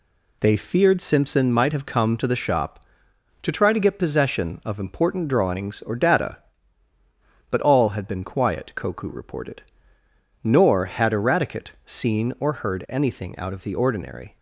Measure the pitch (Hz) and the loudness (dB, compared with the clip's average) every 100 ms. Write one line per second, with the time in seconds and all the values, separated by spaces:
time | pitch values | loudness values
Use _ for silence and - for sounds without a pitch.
0 | _ _ _ _ 107 104 - 180 190 190 | _ _ _ _ 2 2 0 4 4 4
1 | - 143 143 139 127 120 135 151 - 123 | 2 2 2 2 2 2 2 -2 -2 0
2 | 110 113 123 123 - 85 69 - _ _ | 2 2 0 -2 0 -2 -2 -10 _ _
3 | _ _ _ _ - - 208 220 196 - | _ _ _ _ -6 2 2 4 0 0
4 | 170 147 135 - 82 - 113 104 98 - | 0 2 0 0 -4 -6 -8 -6 -8 0
5 | 170 185 156 127 92 90 98 - - 120 | 0 0 0 2 2 0 -6 -8 -8 0
6 | 170 151 - - _ _ _ _ _ _ | 2 2 0 -10 _ _ _ _ _ _
7 | _ _ _ _ _ 120 147 135 110 104 | _ _ _ _ _ 0 4 4 4 -2
8 | 101 92 90 139 123 82 - - 95 - | -6 -8 -6 -2 -2 -2 -8 -6 -6 -6
9 | 92 60 - 60 60 - _ _ _ _ | -10 -10 -10 -10 -10 -14 _ _ _ _
10 | _ _ _ _ 110 139 185 98 92 - | _ _ _ _ 2 6 6 4 0 0
11 | 113 104 110 170 - - - - - - | 0 2 0 0 -2 -6 -12 -20 -12 -4
12 | 123 107 117 - 143 147 110 92 - 131 | 0 0 -2 -2 -4 -2 -4 -4 -4 -2
13 | 139 - 95 - 92 95 107 87 131 107 | -2 -2 -12 -8 -8 -6 -6 -2 0 -2
14 | 67 58 67 _ | -8 -12 -16 _